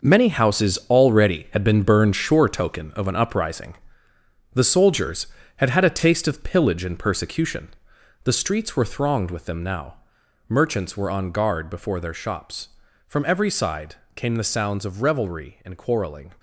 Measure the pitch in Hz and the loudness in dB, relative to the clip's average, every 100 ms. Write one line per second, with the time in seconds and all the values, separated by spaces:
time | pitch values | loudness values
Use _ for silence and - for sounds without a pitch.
0 | 127 202 240 151 113 - 104 - - 123 | 6 6 4 4 2 2 0 -2 2 6
1 | 131 107 104 80 - 104 101 107 98 107 | 6 6 4 2 -4 -2 2 4 4 6
2 | 107 98 - 156 131 - 87 - 76 101 | 4 2 2 4 4 0 -6 -6 -10 -6
3 | 95 90 - 101 80 - - - - _ | -4 -2 -2 -2 -4 -6 -14 -18 -20 _
4 | _ _ _ _ _ 123 127 180 196 151 | _ _ _ _ _ 0 2 4 4 2
5 | 76 85 - - - - 131 160 185 - | -4 -6 -12 -16 -20 -2 0 4 2 4
6 | 165 170 - 131 - 190 131 85 90 87 | 2 2 -2 -4 0 2 2 0 -6 -4
7 | 104 92 - - 160 - - - _ _ | -2 -2 -4 -4 -4 -4 -12 -20 _ _
8 | _ _ - - - 208 220 - 117 - | _ _ -2 -2 -2 -4 -2 -2 -2 -2
9 | 143 135 90 85 - 85 90 90 65 - | -2 -2 -2 -6 -8 -6 -6 -6 -10 -18
10 | _ _ _ _ _ 117 160 104 90 - | _ _ _ _ _ 0 2 -2 -6 -6
11 | 98 98 92 95 107 82 80 87 - 92 | -4 -2 -4 -2 0 -2 -6 -8 -6 -6
12 | 82 82 113 87 - - - - _ _ | -6 -8 -8 -8 -10 -16 -16 -20 _ _
13 | _ 147 151 185 208 - 92 78 78 - | _ -4 -2 0 -2 -2 -4 -4 -12 -20
14 | _ - 120 117 104 117 104 101 101 95 | _ -8 -4 -2 -2 -2 -2 -4 -6 -2
15 | 135 147 98 82 69 _ 95 92 - 117 | -2 0 -4 -6 -12 _ -18 -12 -2 -2
16 | 85 73 71 - | -2 -8 -20 -20